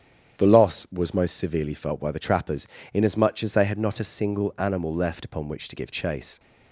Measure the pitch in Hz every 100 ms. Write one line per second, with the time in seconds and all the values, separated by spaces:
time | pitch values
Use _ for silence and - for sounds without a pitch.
0 | _ _ _ - 101 113 101 - - 90
1 | 87 98 90 - 87 80 76 76 76 73
2 | 76 76 - 92 - 73 - - - 98
3 | 104 107 107 - 110 107 101 104 107 -
4 | 107 - 104 101 101 - 98 92 82 82
5 | 87 85 - 80 76 73 - - 64 -
6 | 87 71 - - _ _ _